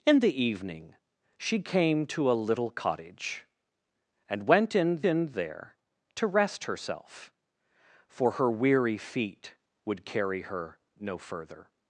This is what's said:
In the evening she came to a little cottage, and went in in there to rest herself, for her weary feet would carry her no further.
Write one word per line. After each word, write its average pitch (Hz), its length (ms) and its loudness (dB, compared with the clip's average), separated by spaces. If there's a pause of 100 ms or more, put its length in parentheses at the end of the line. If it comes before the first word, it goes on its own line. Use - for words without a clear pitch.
In 294 160 6
the 160 220 2
evening 92 540 -4 (420)
she - 220 -2
came 160 480 2
to 139 240 0
a - 20 6
little 113 380 0
cottage, - 760 -6 (800)
and 101 200 -4
went 208 280 6
in 170 300 2
in 165 300 2
there 85 420 -6 (400)
to 226 120 -2
rest 202 380 0
herself, - 680 -10 (720)
for 120 240 0
her 127 180 0
weary 120 480 2
feet - 580 -8 (280)
would 98 220 -6
carry 95 380 -4
her 85 360 -10 (200)
no 101 180 -6
further. 82 540 -14 (180)